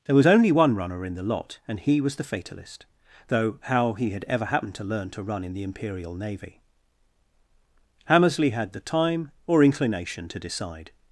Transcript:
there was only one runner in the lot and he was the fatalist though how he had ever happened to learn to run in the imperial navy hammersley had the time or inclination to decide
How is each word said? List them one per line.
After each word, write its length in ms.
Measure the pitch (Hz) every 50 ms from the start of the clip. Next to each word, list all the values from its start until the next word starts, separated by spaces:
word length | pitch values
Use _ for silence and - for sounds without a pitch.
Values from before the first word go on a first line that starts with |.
| _
there 100 | - 139
was 120 | 139 139
only 260 | 165 196 233 233 208
one 260 | 147 160 160 143 113
runner 280 | 98 90 87 90 90 92
in 100 | 92 90
the 80 | 90
lot 360 | 92 107 113 87 - - - - _
and 140 | - 110 95
he 200 | - 143 147 147
was 160 | 135 139 139
the 80 | - 147
fatalist 640 | - - 92 - - 92 90 90 - - - - _ _ _ _ _ - - _ -
though 300 | 127 113 113 110 101 -
how 320 | - - 131 123 120 117 107
he 160 | 98 123 107
had 140 | 95 101 - -
ever 180 | 127 117 110
happened 280 | 101 131 151 - 104 92
to 80 | - 104
learn 260 | 98 110 107 95 92
to 120 | - -
run 220 | 95 104 104 98 92
in 100 | 90 90
the 80 | 98
imperial 520 | 98 95 95 - 113 104 95 92 87 85 87
navy 480 | 90 104 107 101 92 - - _ _ _ _ _ _ _ _ _ _ _ _ _ _ _ _ _ _ _ _ _ _ _ _ _ _ _ _ _ _ _ -
hammersley 420 | 156 170 175 170 - - 156 135
had 220 | 110 117 110 95
the 80 | - -
time 520 | _ - - 160 165 165 165 165 165 139 _ _ _
or 160 | - 170 156
inclination 680 | 143 143 139 - 143 117 104 87 87 - - - 87 85
to 100 | - 95
decide 520 | 85 85 - - 101 87 80 80 80 - _ _ _ _